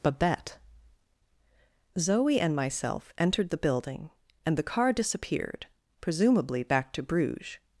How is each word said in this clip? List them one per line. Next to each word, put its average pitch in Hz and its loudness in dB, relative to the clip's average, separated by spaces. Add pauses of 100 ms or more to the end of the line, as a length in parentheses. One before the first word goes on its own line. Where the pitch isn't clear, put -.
Babette, 147 0 (1400)
Zoe 233 2
and 156 2
myself 135 -4
entered 180 2
the 170 -2
building, 135 -2 (360)
and 160 2
the 147 -2
car 247 2
disappeared, - -4 (320)
presumably 160 2
back 135 0
to 143 -6
Bruges. - -2 (220)